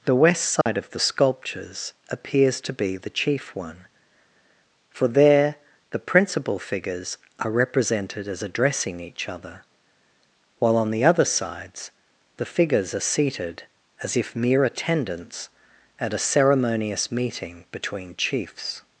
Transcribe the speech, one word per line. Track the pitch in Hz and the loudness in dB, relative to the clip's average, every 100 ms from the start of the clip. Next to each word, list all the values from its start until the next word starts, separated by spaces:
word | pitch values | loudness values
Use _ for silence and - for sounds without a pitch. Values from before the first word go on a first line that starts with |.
The | - | 2
west | 127 160 175 | 4 6 4
side | - - 117 101 | 0 0 2 0
of | - | -4
the | - | -4
sculptures | - - 135 127 - - 92 92 - _ _ | -4 4 2 2 -8 -10 -12 -12 -14 _ _
appears | - - 139 135 123 | -8 -2 4 4 2
to | - | -8
be | 131 101 95 | -4 -4 -4
the | 107 | -6
chief | - - 139 - | -4 -2 -2 -6
one, | - 82 90 90 _ _ _ _ _ _ _ _ _ _ | -10 -10 -12 -20 _ _ _ _ _ _ _ _ _ _
for | - 127 | 0 2
there | 131 147 143 147 156 _ _ _ | 6 8 8 4 -2 _ _ _
the | 120 | -8
principal | - 180 196 151 135 101 | 2 4 4 -2 -2 -6
figures | - 98 90 90 95 - _ - | -4 -6 -4 -6 -8 -12 _ -6
are | 113 | -2
represented | 113 127 135 110 110 95 - 98 | 0 2 2 2 0 -2 -8 -8
as | 92 | -6
addressing | 101 - 139 139 - 87 | -6 0 0 0 -6 -8
each | 85 - - | -12 -10 -10
other, | 90 87 90 _ _ _ _ _ _ _ _ _ _ | -10 -12 -16 _ _ _ _ _ _ _ _ _ _
while | 117 | 2
on | 113 110 | 4 2
the | 110 | 4
other | 135 170 | 4 6
sides | 147 - 90 87 90 - - _ _ _ _ - | 2 0 -4 -10 -14 -16 -18 _ _ _ _ -8
the | 120 | -4
figures | - 165 117 90 | 0 2 2 0
are | 101 - | -4 -2
seated | - 143 - 87 82 - _ _ _ | 0 0 -2 -8 -8 -20 _ _ _
as | - 127 | -2 -2
if | - | -2
mere | 113 120 131 | -2 2 4
attendants | 131 - - 165 104 85 80 - - _ _ _ _ _ | 2 0 -2 -2 -2 -6 -10 -16 -16 _ _ _ _ _
at | 117 | -4
a | 104 | -4
ceremonious | - 147 139 139 120 113 107 101 - | 0 4 4 4 2 0 -2 -4 -4
meeting | 117 123 - 85 87 - | -4 -4 -6 -12 -12 -14
between | 92 - 98 90 | -10 -8 -8 -10
chiefs. | 90 - 131 87 - - - _ _ | -6 -4 -4 -6 -10 -12 -12 _ _